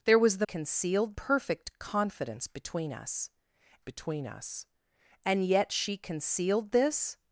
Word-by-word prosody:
There 225 0 +10
was 225 -4 +6
the 210 +1 +1
concealed 195 +4 0
perfect 265 - -1
confidence 145 - -2
between 155 +2 -6
us 120 - -4 0.5
between 150 -4 -7
us." 115 - -8 0.6
"And 190 0 +3
yet 190 +2 +4
she 205 -1 0
concealed 190 +5 0
this?" 280 +5 +3
190 Hz, 125 wpm, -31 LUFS, 160-210 Hz, 0.6 s, There